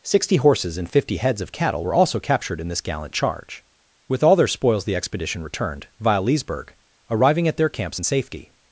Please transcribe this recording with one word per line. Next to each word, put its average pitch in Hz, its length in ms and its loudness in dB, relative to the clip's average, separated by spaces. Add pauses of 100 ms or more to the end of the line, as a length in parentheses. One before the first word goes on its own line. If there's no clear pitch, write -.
Sixty - 340 2
horses 120 420 2
and - 100 -6
fifty 123 280 0
heads 117 240 -2
of 85 100 -8
cattle 87 340 -4
were 90 100 -2
also 156 280 2
captured 98 400 -2
in 85 80 -6
this 85 120 -4
gallant 76 320 -8
charge. - 520 -6 (420)
With 131 160 0
all 165 140 8
their 151 100 4
spoils 110 380 0
the 98 100 -2
expedition 85 480 -6
returned, 76 460 -8 (100)
via 107 220 2
Leesburg, 107 520 -2 (380)
arriving 151 380 4
at - 80 -2
their 156 120 2
camps 87 300 -6
in 92 80 -6
safety. - 520 -4 (180)